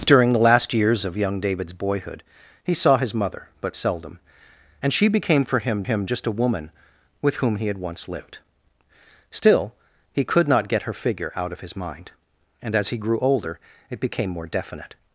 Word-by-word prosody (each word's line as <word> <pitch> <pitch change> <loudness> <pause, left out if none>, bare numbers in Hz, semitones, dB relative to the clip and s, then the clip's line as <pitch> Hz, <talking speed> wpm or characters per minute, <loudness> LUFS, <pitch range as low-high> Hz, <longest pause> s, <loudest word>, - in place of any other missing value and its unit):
During 125 -4 +8
the 115 - +3
last 120 +1 +6
years 110 -2 +3
of 95 +1 -5
young 100 -1 -1
David's 95 -3 -3
boyhood 100 +1 -5 0.4
he 180 - 0
saw 155 -5 +6
his 130 -5 -2
mother 100 -5 -4
but - - -4
seldom 80 -3 -3 0.6
and 140 0 +1
she 215 - +5
became 170 -10 +3
for 130 0 +1
him 110 -5 -2
him 100 -1 -2
just 120 +4 -3
a 110 -2 -2
woman 115 -11 -1 0.5
with 145 0 +2
whom 115 -5 0
he 110 +1 -4
had 100 -2 -3
once 85 -2 -7
lived. - - -10 0.9
Still - - +4 0.4
he - - 0
could - - +3
not - - +3
get - - 0
her - - -5
figure - - -4
out 90 -1 -4
of 90 - -12
his 90 -1 -9
mind 90 -2 -9 0.5
and 110 -2 -5
as 105 -2 +2
he 120 - -4
grew 110 +1 -1
older 130 -3 0 0.3
it - - -9
became - - -2
more 85 -2 -7
definite. - - -7
110 Hz, 195 wpm, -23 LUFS, 95-125 Hz, 0.9 s, During